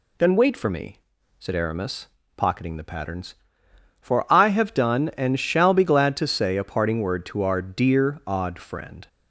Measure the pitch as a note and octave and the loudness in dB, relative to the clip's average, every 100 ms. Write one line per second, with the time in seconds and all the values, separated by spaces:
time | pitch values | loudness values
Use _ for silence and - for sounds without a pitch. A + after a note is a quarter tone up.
0 | _ _ F3 F#3+ C4+ C4 A2 E2+ G#1 - | _ _ 4 4 2 2 -4 -4 -10 -16
1 | _ _ _ _ - F2 E2+ E2 A#2 - | _ _ _ _ -4 -2 -2 -4 -6 -10
2 | - _ _ - F#2+ - E2+ D#2+ D2+ E2 | -16 _ _ 0 0 0 -8 -10 -10 -10
3 | D#2 F2 - - _ _ _ _ _ _ | -8 -10 -12 -20 _ _ _ _ _ _
4 | - B2 - E3 G#3 G3+ G#3+ - A#2+ A#2+ | -2 -2 4 4 6 2 0 0 0 0
5 | D3+ - B2+ C3 - D#3+ F3+ F#3 F#3 C#3+ | -2 -2 -2 -2 -2 2 4 4 4 4
6 | C#3+ C#3 D3 - G2 F#2+ G2 A#2 A2 A2+ | 2 -2 -4 -2 -2 -2 -2 -2 0 0
7 | G2 F2+ F2+ G#2 F#2+ F#2 F#2+ F#2 B2+ C3 | -2 -4 -4 -4 -2 -2 -4 0 2 2
8 | C3+ C#3+ - F#2+ F2+ F2 - E2+ D#2 E2 | 0 -4 -4 -4 -4 -8 -14 -14 -14 -18
9 | - _ _ | -20 _ _